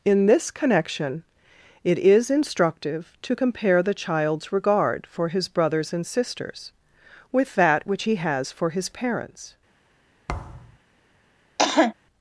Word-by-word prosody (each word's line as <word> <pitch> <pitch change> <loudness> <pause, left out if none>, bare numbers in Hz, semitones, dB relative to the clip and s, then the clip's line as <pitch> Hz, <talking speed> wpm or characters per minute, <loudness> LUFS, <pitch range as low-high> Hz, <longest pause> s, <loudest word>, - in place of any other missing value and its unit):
In 200 -1 +4
this 225 +11 +5
connection 165 - -1 0.6
it 175 -1 +1
is 215 +6 +6
instructive 170 - -1
to 250 - -3
compare 220 -8 +2
the 205 - 0
child's 155 -5 -3
regard 205 0 +1
for 170 -1 -4
his 185 0 -3
brothers 160 -1 -1
and 170 -1 -4
sisters 245 - -6 0.6
with 260 +1 0
that 165 -5 +4
which 195 -2 -3
he 220 0 0
has 145 -8 -3
for 170 -2 -3
his 190 +1 -4
parents. 245 -1 -7
185 Hz, 120 wpm, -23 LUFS, 160-220 Hz, 0.6 s, is